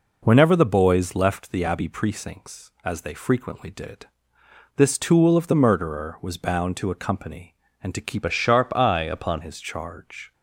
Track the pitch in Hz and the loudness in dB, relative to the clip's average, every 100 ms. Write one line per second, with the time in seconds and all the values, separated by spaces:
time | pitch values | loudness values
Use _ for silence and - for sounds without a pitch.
0 | _ _ - 120 160 175 120 98 92 90 | _ _ 4 6 6 6 4 4 4 4
1 | 92 92 95 - - 95 85 87 82 - | 0 0 0 0 -8 -4 -4 -4 -6 -4
2 | 107 98 - 82 - - - _ 90 82 | -4 -4 -12 -14 -18 -20 -20 _ -8 -8
3 | - 76 - 127 - - 85 - - - | -10 -10 -2 -2 -2 -12 -14 -12 -14 -14
4 | - _ _ _ _ - _ - 139 - | -20 _ _ _ _ -20 _ 0 0 0
5 | - 170 165 170 165 160 123 95 82 76 | 2 4 6 4 2 2 4 2 -2 -8
6 | 78 - 92 85 - 87 87 90 101 87 | -10 -10 -10 -6 -2 -2 -2 -4 -6 -4
7 | - 98 82 80 92 _ _ _ 98 98 | -4 -6 -8 -16 -20 _ _ _ -8 -8
8 | - 104 82 - - 120 123 - 123 85 | -8 -6 -4 -2 2 2 2 0 0 0
9 | 80 80 - 80 82 - - 82 82 85 | -4 -6 -4 -6 -8 -14 -12 -12 -12 -16
10 | _ - - _ | _ -20 -20 _